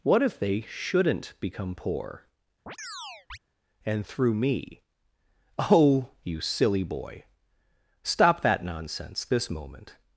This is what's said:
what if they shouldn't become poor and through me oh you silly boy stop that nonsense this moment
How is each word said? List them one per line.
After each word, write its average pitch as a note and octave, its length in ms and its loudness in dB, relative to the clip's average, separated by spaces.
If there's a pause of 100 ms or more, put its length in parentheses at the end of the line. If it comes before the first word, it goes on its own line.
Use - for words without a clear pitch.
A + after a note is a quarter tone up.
what G3 200 4
if C4 160 -2
they G2+ 220 0
shouldn't - 760 -2
become F#2 360 -6
poor B1+ 520 -6 (1600)
and G#2+ 220 -2
through A#2+ 280 2
me A#2 460 -2 (800)
oh C#3+ 520 6 (120)
you D#2+ 180 -6
silly G2+ 420 0
boy C2+ 420 -8 (800)
stop - 380 4
that G#2+ 220 2
nonsense E2 640 -10
this - 240 0
moment D2+ 480 -10 (200)